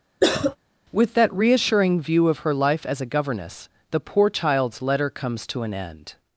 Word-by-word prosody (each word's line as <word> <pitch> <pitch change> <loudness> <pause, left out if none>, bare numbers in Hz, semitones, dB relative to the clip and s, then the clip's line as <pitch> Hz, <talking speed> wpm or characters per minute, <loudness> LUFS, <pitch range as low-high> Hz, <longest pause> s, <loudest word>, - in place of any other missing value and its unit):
With 230 0 +1
that 225 -4 +4
reassuring 205 -4 +3
view 165 +2 +2
of 155 - -1
her 155 -2 -1
life 140 +3 0
as 135 -1 -4
a - - -4
governess, 125 - -5 0.2
the 160 - -1
poor 205 +7 +2
child's 135 - -1
letter 140 +2 0
comes 120 -5 -7
to 125 - -5
an 110 -3 -5
end. 85 -6 -11
145 Hz, 170 wpm, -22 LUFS, 125-185 Hz, 0.2 s, that